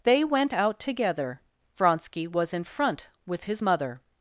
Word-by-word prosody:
They 250 +5 +7
went 280 -3 +2
out 210 0 +2
together. 170 - -2 0.4
Vronsky 165 -2 +2
was 170 0 -1
in 175 -1 -2
front 280 +8 -2 0.2
with 175 -1 -6
his 210 +2 -4
mother. 145 - +1
185 Hz, 155 wpm, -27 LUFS, 170-245 Hz, 0.4 s, They